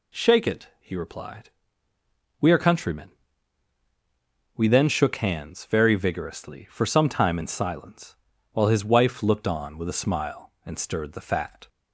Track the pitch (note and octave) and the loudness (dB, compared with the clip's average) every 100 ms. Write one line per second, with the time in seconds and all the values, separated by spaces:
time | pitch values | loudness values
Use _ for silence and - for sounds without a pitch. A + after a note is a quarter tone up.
0 | _ - - A#3 C#3 - - _ _ F#2 | _ -2 2 2 0 -6 -14 _ _ -8
1 | E2 G2 - G#2+ - _ _ _ _ _ | -8 -10 -14 -16 -20 _ _ _ _ _
2 | _ _ _ _ D3+ E3+ F3 E3+ - D#2 | _ _ _ _ 4 4 4 0 -2 -6
3 | - _ _ _ _ _ _ _ _ _ | -12 _ _ _ _ _ _ _ _ _
4 | _ _ _ _ _ - A2 B2 D3 - | _ _ _ _ _ -2 4 4 4 2
5 | C#3 - G#2 E2 D2+ - - A2 A2+ G#2 | 0 0 -4 -4 -8 -18 -2 2 4 4
6 | F#2 E2+ D#2 - - C#2 - - G#2+ D#3 | 0 -2 -10 -12 -16 -16 -18 -4 2 2
7 | D#3 - F#2+ E2+ D#2+ - F2+ E2 - - | 2 2 0 0 -6 -6 -6 -6 -14 -20
8 | - _ _ _ _ - G#2+ A2 G#2+ A#2 | -20 _ _ _ _ 0 2 2 4 4
9 | B2 - G#2 G#2 G#2 D#2 D2 D#2 E2+ - | 4 0 0 0 0 -4 -8 -8 -6 -4
10 | - E2 D2+ - - _ - D#2+ - F2 | -2 -2 -4 -10 -18 _ -12 -10 -6 -6
11 | D2 - - E2 D2 _ - _ _ | -6 -12 -4 -4 -4 _ -20 _ _